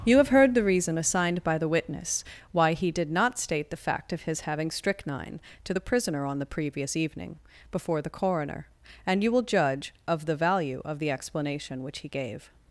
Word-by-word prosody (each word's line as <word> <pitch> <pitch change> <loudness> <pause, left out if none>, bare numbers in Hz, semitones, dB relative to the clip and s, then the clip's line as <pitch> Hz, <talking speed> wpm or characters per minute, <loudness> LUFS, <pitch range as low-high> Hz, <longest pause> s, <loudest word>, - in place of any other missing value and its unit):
You 240 +3 +8
have 285 0 +7
heard 270 -1 +8
the 240 - +6
reason 180 -4 +3
assigned 175 +1 +2
by 160 -1 +1
the 160 - 0
witness 160 0 -1 0.3
why 165 -2 +5
he 175 +2 0
did 170 -2 -2
not 240 +9 +3
state 150 -3 -2
the 165 - -8
fact - - -3
of 175 -3 -5
his 160 -2 -3
having 155 +1 -3
strychnine 160 -6 -4 0.2
to 190 - -4
the 190 - -1
prisoner 185 -9 0
on 140 0 -3
the 140 - -3
previous 145 -1 -4
evening, 160 +1 -4 0.3
before 165 -4 -2
the 165 - -7
coroner, 175 -7 -2 0.4
and 190 +2 +3
you 230 - +4
will 250 +1 +5
judge 145 - +1
of 165 -2 -1
the 165 - +1
value 165 -4 +1
of 155 0 -6
the 155 -1 -1
explanation 145 -1 -4
which 140 +2 -8
he 150 - -12
gave. 135 -2 -7
165 Hz, 205 wpm, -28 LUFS, 150-185 Hz, 0.4 s, You